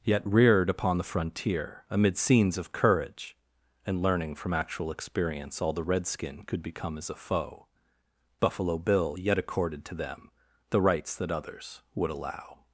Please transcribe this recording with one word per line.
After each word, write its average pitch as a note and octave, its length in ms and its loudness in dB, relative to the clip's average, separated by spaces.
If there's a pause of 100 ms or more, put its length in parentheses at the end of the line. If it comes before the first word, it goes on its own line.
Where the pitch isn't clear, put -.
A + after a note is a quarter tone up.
Yet, G#2 220 0
reared G#2 440 6
upon F2+ 280 0
the F2 60 -2
frontier, E2 840 -4
amid G2+ 280 4
scenes G#2+ 400 6
of F2+ 140 -8
courage, - 680 0 (480)
and F#2 160 -2
learning E2+ 340 0
from F2 180 -4
actual D#2+ 380 -4
experience D2+ 720 -4
all D#2 120 0
the D#2+ 100 -4
redskin E2+ 600 -2
could F2 200 -4
become D#2+ 340 -6
as D2+ 120 -10
a - 60 -6
foe, - 520 -4 (720)
Buffalo E2+ 400 0
Bill F2 380 2
yet F#2+ 200 0
accorded E2+ 480 -4
to - 80 -12
them D2 360 -8 (400)
the G#2+ 100 2
rights F#2 360 2
that E2+ 160 -4
others - 500 -8 (120)
would F2 160 -2
allow. C#2+ 500 -10 (140)